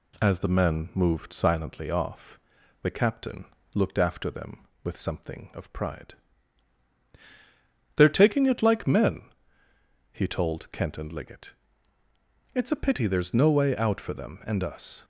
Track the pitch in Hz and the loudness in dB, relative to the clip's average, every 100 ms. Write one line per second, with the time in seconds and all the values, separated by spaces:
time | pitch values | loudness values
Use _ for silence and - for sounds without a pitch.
0 | _ - 107 92 87 90 90 80 82 95 | _ 0 2 2 2 4 4 2 -4 0
1 | 87 80 - - 87 82 78 - 76 87 | 2 0 -4 0 2 2 -4 -8 -4 -2
2 | 78 - - - _ _ _ _ - - | -4 -8 -20 -20 _ _ _ _ -6 -2
3 | 120 - - - - _ _ 104 95 - | -2 -2 -12 -12 -16 _ _ -2 0 2
4 | 87 - 82 - 71 - _ _ - - | 0 0 -8 -6 -12 -14 _ _ -10 -6
5 | - 78 - - - - - - 92 - | -8 -8 -10 -14 -14 -16 -14 -8 -8 -8
6 | - - _ _ _ _ _ _ _ _ | -18 -20 _ _ _ _ _ _ _ _
7 | _ - - - - _ _ _ _ - | _ -20 -20 -20 -20 _ _ _ _ 6
8 | 151 151 214 277 269 247 220 226 - 190 | 6 8 4 6 2 2 2 2 2 2
9 | 196 80 - _ _ _ _ _ _ _ | 2 0 -14 _ _ _ _ _ _ _
10 | _ - 92 - 85 80 - - 82 78 | _ -4 -4 0 -2 -4 -10 -6 -6 -4
11 | 78 82 - - - _ _ _ _ _ | -10 -10 -12 -16 -20 _ _ _ _ _
12 | _ _ _ _ _ 254 247 285 - 247 | _ _ _ _ _ -4 -2 -2 0 0
13 | 107 92 87 117 156 147 143 101 110 98 | 2 0 0 4 4 4 2 0 0 -2
14 | - 65 62 87 - 104 87 - - - | -6 -8 -10 -12 -4 -2 -2 -6 -12 -10